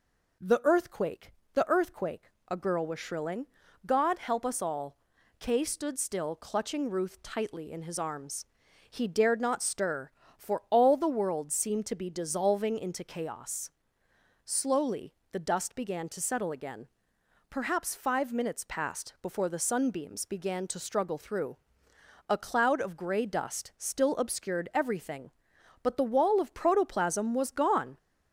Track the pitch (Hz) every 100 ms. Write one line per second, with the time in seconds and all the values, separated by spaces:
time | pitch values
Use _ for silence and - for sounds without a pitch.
0 | _ _ _ _ 185 233 285 349 - -
1 | 175 - - _ _ 269 - 339 339 -
2 | 170 - _ _ _ 180 190 175 160 160
3 | - 165 156 196 285 _ _ _ 185 262
4 | 311 359 - 233 254 - 175 147 143 _
5 | _ _ _ _ - 240 311 - 294 262
6 | - 190 151 160 - 208 - 302 269 190
7 | 185 - - - 220 170 160 165 165 180
8 | 160 147 143 - - _ _ _ _ -
9 | 226 170 220 226 240 254 - - 190 147
10 | 131 _ - _ - 202 _ 233 254 277
11 | 330 240 196 160 151 - 214 214 208 185
12 | 185 175 160 175 196 202 214 220 180 175
13 | 175 175 156 104 131 - - _ _ _
14 | _ _ _ _ - - 269 269 285 175
15 | - _ _ 190 160 180 - - 214 175
16 | 165 - - 247 180 139 139 110 120 _
17 | _ _ _ _ _ 269 247 349 - -
18 | 269 254 269 240 240 - - - 147 -
19 | - _ 180 190 180 165 - 240 269 180
20 | 143 104 - 196 190 185 185 175 - 214
21 | 170 156 - 208 139 - _ _ _ _
22 | - - - 208 - 240 240 285 190 165
23 | 180 196 240 180 - - - _ - -
24 | 269 - 240 - - 175 175 294 262 190
25 | - 143 127 _ _ _ - _ 247 247
26 | 247 262 349 415 302 - 339 392 359 202
27 | 175 202 220 240 269 - 311 392 127 135
28 | _ _ _